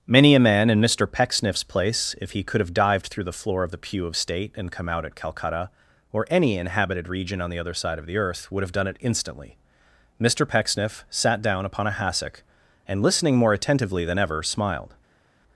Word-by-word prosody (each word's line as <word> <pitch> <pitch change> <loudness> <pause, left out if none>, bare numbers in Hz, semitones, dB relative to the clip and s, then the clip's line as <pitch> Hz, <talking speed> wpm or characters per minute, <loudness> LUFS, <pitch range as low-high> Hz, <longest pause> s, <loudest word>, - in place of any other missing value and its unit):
Many 135 +4 +10
a 135 - +9
man 110 -1 +6
in 105 -1 +4
Mister 115 0 +4
Pecksniff's - - +1
place, - - -1
if - - -9
he 100 - -4
could 110 - -2
have 90 -5 -2
dived 100 0 +3
through - - -7
the - - -8
floor 95 0 -3
of 85 - -5
the 85 - -11
pew 90 0 -6
of 85 - -5
state 100 +5 -2
and 90 -5 -8
come 85 -2 -8
out 85 -1 -3
at - - -11
Calcutta - - -6 0.4
or 110 +1 -2
any 155 - +3
inhabited 90 -1 -2
region 95 0 -5
on 85 - -5
the 85 0 -6
other 85 0 -7
side 80 -2 -3
of 80 - -13
the 85 +4 -9
earth, 90 -5 -3
would 95 0 -3
have 90 - -7
done 95 -1 -1
it 95 - -8
instantly. 120 -4 -4 0.6
Mister 120 +5 +3
Pecksniff 110 -4 -1
sat - - +2
down 100 -4 -1
upon 100 +1 -4
a 105 -1 -2
hassock, - - -3 0.4
and 100 +1 -4
listening 170 -7 +4
more 115 -3 +5
attentively 105 - 0
than 90 +2 -2
ever, 80 -6 -1
smiled. - - -3
100 Hz, 210 wpm, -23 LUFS, 90-110 Hz, 0.6 s, Many